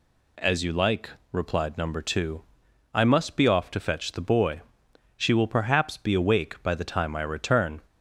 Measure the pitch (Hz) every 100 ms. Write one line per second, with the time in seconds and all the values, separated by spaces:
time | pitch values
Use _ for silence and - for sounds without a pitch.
0 | _ _ _ - 92 87 85 82 98 110
1 | - - _ 90 85 87 78 76 82 80
2 | - 98 80 80 _ _ _ _ _ 113
3 | 113 147 - - 131 92 - 101 - 78
4 | - - 87 117 90 76 - _ _ _
5 | _ _ - 113 110 120 107 143 - -
6 | 107 95 90 110 80 - 92 85 85 95
7 | 80 76 76 78 - 123 85 78 _ _